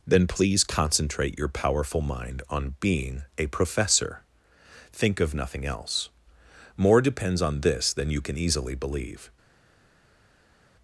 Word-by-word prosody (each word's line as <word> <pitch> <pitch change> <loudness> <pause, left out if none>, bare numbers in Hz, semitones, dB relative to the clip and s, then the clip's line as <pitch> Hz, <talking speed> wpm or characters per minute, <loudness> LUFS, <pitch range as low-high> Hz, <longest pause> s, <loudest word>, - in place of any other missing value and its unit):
"Then 90 -1 +5
please 95 +1 +4
concentrate 75 -2 0
your - - -2
powerful 75 +3 -2
mind 65 -3 -7
on 70 -2 -5
being 70 -9 -1
a 80 - -1
Professor. - - +2 0.7
Think 100 -3 0
of 80 -4 +1
nothing 70 -2 -6
else. 70 -4 -3 0.7
More 105 +5 +7
depends 95 -10 -1
on 75 -5 -1
this - - +2
than 70 - -3
you 75 -1 -2
can 70 -1 -7
easily 75 -6 -1
believe." 70 -1 -8
75 Hz, 125 wpm, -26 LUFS, 70-90 Hz, 0.7 s, More